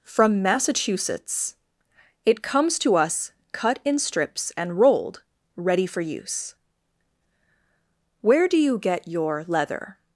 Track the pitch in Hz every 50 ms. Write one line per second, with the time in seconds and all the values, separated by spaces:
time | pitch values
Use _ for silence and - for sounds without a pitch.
0 | _ - - - 220 214 208 196 190 185 208 269 - - - - - - 190 185
1 | - - 87 - _ - - - - - - _ _ _ _ _ _ _ _ _
2 | _ _ _ _ _ 220 220 - - - - 277 302 339 330 - - 285 196 165
3 | 151 160 - - - - _ _ _ _ - - - 226 262 - _ 285 285 285
4 | - - - 170 147 - _ - - - - - 175 175 175 175 226 277 226 101
5 | 87 - - - _ _ _ _ _ _ _ - 175 185 180 180 190 - - 180
6 | 170 160 139 - - - - - - - - _ _ _ _ _ _ _ _ _
7 | _ _ _ _ _ _ _ _ _ _ _ _ _ _ _ _ _ _ _ _
8 | _ _ _ _ - 208 254 320 359 359 359 320 302 277 247 208 - 190 180 -
9 | - 170 165 170 160 156 151 151 160 175 170 160 147 - - - - - 190 _
10 | _ _ _